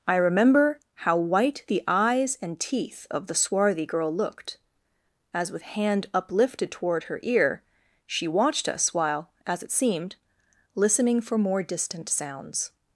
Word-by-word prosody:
I - - +4
remember 255 +12 +5 0.2
how 170 -1 +1
white 190 +12 +1
the - - -1
eyes 255 +4 +2
and 170 -4 -8
teeth 265 - -4
of - - -5
the - - -7
swarthy 195 -5 +3
girl 160 0 -2
looked, 210 +5 -5 0.8
as 175 +2 -2
with - - -9
hand 210 -1 -2
uplifted 190 +7 0
toward 175 -2 -3
her - - -7
ear, 235 +1 +2 0.4
she 170 - -3
watched 220 - +2
us - - +1
while, 155 -2 -1 0.2
as 175 0 -3
it - - -11
seemed, 190 -7 0 0.6
listening 235 +4 +4
for 230 0 -3
more 195 -2 +1
distant 175 0 -5
sounds. 140 -2 -3
195 Hz, 150 wpm, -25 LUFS, 170-235 Hz, 0.8 s, remember